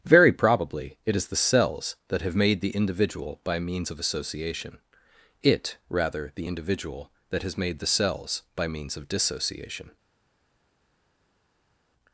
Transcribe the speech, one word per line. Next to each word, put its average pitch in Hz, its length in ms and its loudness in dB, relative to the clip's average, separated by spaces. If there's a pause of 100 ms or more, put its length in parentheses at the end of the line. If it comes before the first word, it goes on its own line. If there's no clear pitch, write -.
Very 170 280 10
probably 80 720 0
it 107 100 0
is 90 120 -2
the - 80 -10
cells - 600 2 (120)
that - 140 -2
have 87 140 -4
made 101 260 4
the 98 100 -2
individual 90 720 -2
by 87 160 -2
means 87 320 -4
of 78 80 -10
association; 80 800 -6 (640)
it - 340 2 (120)
rather 78 460 -2
the 87 140 -6
individual 82 640 -6 (180)
that 87 140 -2
has 92 140 -6
made 90 220 -4
the - 60 -6
cells - 580 -2 (120)
by 85 120 -2
means 76 280 -6
of 73 120 -12
dissociation. - 840 -6 (2250)